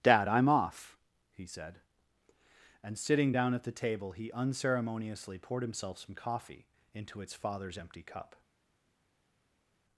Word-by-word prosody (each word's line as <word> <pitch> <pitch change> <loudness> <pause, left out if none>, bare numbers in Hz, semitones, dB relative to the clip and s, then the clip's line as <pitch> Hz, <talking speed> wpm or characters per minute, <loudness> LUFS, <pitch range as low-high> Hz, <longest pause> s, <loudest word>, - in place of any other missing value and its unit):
"Dad, 100 -1 +9
I'm 120 +6 +6
off," 150 0 +3 0.4
he 95 - -14
said; - - -12 1.0
and 110 -1 -8
sitting 145 -3 +4
down 125 -1 +3
at 125 0 -3
the 120 - -5
table, 110 -6 -3
he 110 +3 -9
unceremoniously 115 -6 -2
poured 125 +7 -5
himself 105 -6 -5
some 100 - -13
coffee 120 +3 -7 0.3
into 105 -1 -11
its 95 - -10
father's 95 -3 -6
empty 85 0 -14
cup. - - -13
110 Hz, 130 wpm, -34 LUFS, 100-125 Hz, 1.0 s, Dad